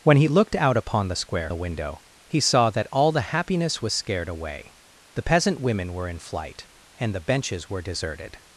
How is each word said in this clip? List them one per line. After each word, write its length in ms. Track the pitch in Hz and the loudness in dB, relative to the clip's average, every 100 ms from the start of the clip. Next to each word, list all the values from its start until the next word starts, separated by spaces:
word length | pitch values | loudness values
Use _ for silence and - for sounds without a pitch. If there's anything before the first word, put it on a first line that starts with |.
When 140 | 156 143 | 8 8
he 100 | 151 | 8
looked 280 | 160 214 | 4 4
out 220 | 190 147 117 | 2 2 2
upon 300 | - 110 95 | 0 -2 0
the 80 | |
square 360 | 85 - 90 78 | -4 -4 -4 -4
the 80 | |
window, 460 | 85 90 80 76 73 - - | -4 -4 -6 -8 -10 -18 -20
he 140 | - 156 | -4 0
saw 320 | - 135 117 | 4 4 4
that 160 | 107 104 | 2 -2
all 200 | 135 151 | 2 2
the 100 | 156 | 2
happiness 600 | 104 156 175 180 165 - | -2 -4 -2 -2 -2 -2
was 120 | 110 | -4
scared 340 | - - 92 85 | -4 -2 -4 -4
away; 480 | 82 80 71 - - - - - | -6 -8 -10 -14 -20 -20 -20 -10
the 80 | - | -8
peasant 400 | - 170 202 180 | 2 2 2 0
women 320 | 127 104 90 | 0 -2 -4
were 140 | 87 90 | -6 -6
in 100 | 85 | -8
flight, 480 | - 87 76 - - - - - | -8 -8 -8 -14 -20 -20 -20 -6
and 160 | 117 | -4
the 80 | 92 | -4
benches 480 | 82 131 - 90 - | -2 -2 -2 -8 -6
were 140 | 95 | -8
deserted. 560 | 87 85 82 73 - - - | -6 -6 -6 -8 -14 -18 -20